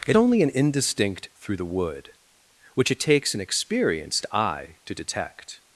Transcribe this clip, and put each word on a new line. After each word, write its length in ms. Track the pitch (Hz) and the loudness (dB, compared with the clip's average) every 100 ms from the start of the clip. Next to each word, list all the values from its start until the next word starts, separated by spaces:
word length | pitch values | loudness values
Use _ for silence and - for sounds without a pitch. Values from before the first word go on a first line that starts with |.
| - | 4
It 100 | 170 | 4
only 260 | 247 240 | 6 4
an 80 | 147 | 4
indistinct 800 | 131 147 139 - - 101 92 - _ | 4 2 2 -2 0 0 -2 -12 _
through 180 | - | -6
the 100 | 95 | -6
wood, 460 | 87 92 85 69 - _ _ _ _ _ - | -2 -2 -4 -6 -16 _ _ _ _ _ -8
which 160 | - 127 | -2 0
it 80 | 135 | 0
takes 360 | - 147 - | 2 2 2
an 60 | 110 | -6
experienced 840 | 95 - - 233 170 80 73 - - | -4 -6 -2 0 0 -2 -4 -6 -2
eye 440 | 104 107 73 71 78 | -2 -2 -4 -12 -20
to 80 | - | -14
detect. 680 | 101 82 104 82 - - - _ | -10 -8 -8 -8 -12 -20 -20 _